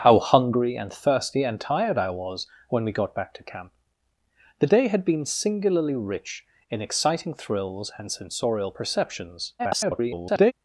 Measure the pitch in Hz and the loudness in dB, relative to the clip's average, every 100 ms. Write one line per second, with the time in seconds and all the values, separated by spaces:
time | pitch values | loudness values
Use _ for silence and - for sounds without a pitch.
0 | 120 110 - 139 123 120 120 123 101 - | 10 8 8 6 6 2 0 -2 -8 -2
1 | 147 131 - 135 131 107 - 151 226 135 | 0 0 0 -2 -2 -4 -4 -2 0 0
2 | 92 90 90 92 - - _ 123 110 104 | -2 -4 -8 -10 -12 -18 _ -2 0 -2
3 | 101 - 92 - - 95 90 _ _ _ | -2 -4 -8 -12 -16 -16 -16 _ _ _
4 | _ _ _ _ _ _ 143 220 262 202 | _ _ _ _ _ _ 4 4 4 0
5 | 185 156 143 - 208 208 196 175 151 131 | 0 0 -2 -2 -2 0 0 0 0 -2
6 | 101 95 - - _ _ _ 110 107 - | -4 -6 -8 -16 _ _ _ -8 -4 0
7 | 151 165 170 147 - 104 95 95 104 - | 0 0 -6 -10 -4 -4 -4 -8 -10 -12
8 | 101 - 95 - 120 107 98 - 123 208 | -12 -10 -10 -4 -2 0 -4 -6 -4 -2
9 | 180 - 87 87 - - 240 - 196 - | -2 -6 -12 -12 -14 -6 -2 0 -2 -2
10 | 120 117 87 196 214 - | -4 -4 -4 4 4 4